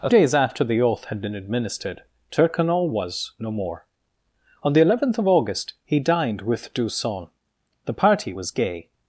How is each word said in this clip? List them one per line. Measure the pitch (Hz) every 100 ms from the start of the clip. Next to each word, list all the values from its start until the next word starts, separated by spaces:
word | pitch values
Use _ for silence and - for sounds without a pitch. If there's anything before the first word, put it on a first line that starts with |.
A | -
days | 226 147
after | 147 127 -
the | 120 113
oath | 123 104
had | - 107
been | 104
administered, | 104 95 120 107 - 98 90 _ _ _
Tyrconnel | - 165 - 165 175 175
was | 107 90 87 - _
no | 110
more. | 107 90 82 _ _ _ _ _ _ _ _
On | 143
the | 147
eleventh | 165 240 269 220
of | 190
August | 180 104 92 - -
he | _ 151
dined | 135 175 139 101
with | 98 117 -
D'Usson. | - 113 - 120 98 85 _ _ _ _ _ -
The |
party | 123 202 202 -
was | 180 90
gay. | - 104 87 - _